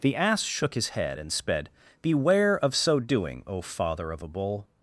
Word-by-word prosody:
The 135 0 +3
Ass 210 +3 +3
shook 145 -3 -1
his 120 -3 0
head - - -4
and 75 +1 -11
sped, - - -1 0.3
"Beware 185 +7 +4
of 140 -5 +1
so 145 0 +4
doing, 95 - -2
O 95 -2 -6
Father 80 -1 -4
of 80 0 -11
a 85 - -11
Bull!" 100 +4 -5
120 Hz, 200 wpm, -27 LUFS, -, 0.3 s, Beware